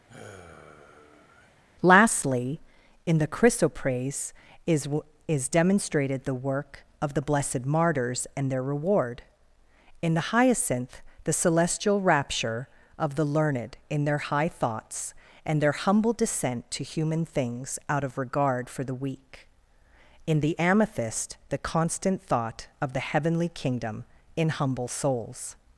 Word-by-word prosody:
Lastly, 160 Hz, -, +7 dB, 0.5 s
in 165 Hz, -2 st, +4 dB
the 155 Hz, -, +2 dB
chrysoprase 140 Hz, -, +1 dB, 0.3 s
is 155 Hz, -4 st, +1 dB, 0.4 s
is 140 Hz, -5 st, 0 dB
demonstrated 165 Hz, -7 st, +2 dB
the 135 Hz, -, -2 dB
work 135 Hz, +2 st, -5 dB, 0.2 s
of 150 Hz, -1 st, -3 dB
the 155 Hz, -, 0 dB
blessed 140 Hz, -2 st, -1 dB
martyrs 140 Hz, -5 st, +1 dB
and 135 Hz, -1 st, -2 dB
their 130 Hz, -1 st, -1 dB
reward; 145 Hz, -2 st, 0 dB, 0.8 s
in 165 Hz, -1 st, +2 dB
the 170 Hz, +6 st, -1 dB
hyacinth, 215 Hz, -, +3 dB, 0.2 s
the 160 Hz, -, -1 dB
celestial 175 Hz, +4 st, +3 dB
rapture 135 Hz, -8 st, +1 dB, 0.3 s
of 155 Hz, -3 st, -2 dB
the 160 Hz, -, +1 dB
learned 145 Hz, -6 st, 0 dB
in 145 Hz, 0 st, -1 dB
their 145 Hz, 0 st, +1 dB
high 145 Hz, +3 st, 0 dB
thoughts 110 Hz, -10 st, -5 dB, 0.3 s
and 155 Hz, -2 st, 0 dB
their 145 Hz, -1 st, +5 dB
humble 215 Hz, +8 st, +3 dB
descent 150 Hz, -, -2 dB
to -, -, -5 dB
human 160 Hz, +3 st, -2 dB
things 130 Hz, -4 st, -4 dB
out 145 Hz, -2 st, 0 dB
of 135 Hz, -1 st, -6 dB
regard 130 Hz, -1 st, 0 dB
for 140 Hz, -, -7 dB
the 130 Hz, 0 st, -6 dB
weak; 135 Hz, 0 st, -10 dB, 0.8 s
in 155 Hz, -2 st, +2 dB
the 155 Hz, +2 st, 0 dB
amethyst, 185 Hz, -, +1 dB
the 140 Hz, -, -3 dB
constant 170 Hz, +3 st, -1 dB
thought 115 Hz, 0 st, -2 dB
of 145 Hz, -3 st, -3 dB
the 135 Hz, -, -3 dB
heavenly 165 Hz, +2 st, +1 dB
kingdom 120 Hz, -8 st, -5 dB, 0.3 s
in 160 Hz, 0 st, +1 dB
humble 130 Hz, -5 st, -2 dB
souls. 125 Hz, -5 st, -3 dB
145 Hz, 130 wpm, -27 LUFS, 130-165 Hz, 0.8 s, Lastly